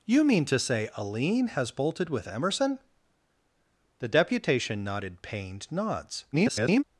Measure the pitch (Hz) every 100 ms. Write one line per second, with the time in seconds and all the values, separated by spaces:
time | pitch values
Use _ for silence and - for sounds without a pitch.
0 | - 262 302 208 139 127 - 117 110 -
1 | 101 110 147 240 240 - 120 - 147 160
2 | 165 131 95 101 175 - 277 269 _ _
3 | _ _ _ _ _ _ _ _ _ _
4 | 117 147 175 247 - 131 - 104 101 101
5 | 95 87 - 107 95 95 - 165 214 104
6 | 73 - - 143 226 - 208 233 294